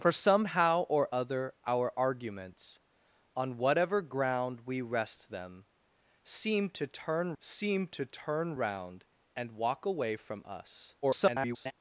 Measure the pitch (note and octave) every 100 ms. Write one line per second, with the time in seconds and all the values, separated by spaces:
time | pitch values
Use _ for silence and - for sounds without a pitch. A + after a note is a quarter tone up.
0 | F3 E3 G#3 G3+ G#3 F3 E3+ E3+ - D3
1 | C#3+ B2+ B2+ C3 C3 _ - B2 B2 -
2 | C3 B2+ A#2 G2 F#2 F#2 - - _ _
3 | _ _ _ - C3 A#2+ C3 D3+ F3 G3+
4 | D#3 C3+ C3 B2+ B2+ A#2+ A#2+ C3 A#2 A#2
5 | A2 - - G2+ F#2 F#2 G2+ _ _ _
6 | _ _ - - A3 G#3+ G3+ - C#3+ -
7 | - D#3+ F3 D#3 - - G#3 G3 F3+ -
8 | C3+ - - D3+ E3+ C#3 A2 G2 F2+ F#2
9 | _ _ _ - A#2+ G#2+ A2+ C3+ G3 F3+
10 | A2+ A2 - G#2 - F#2 - - - -
11 | C#3 B2+ G3 B2+ B2+ A#2+ C3 -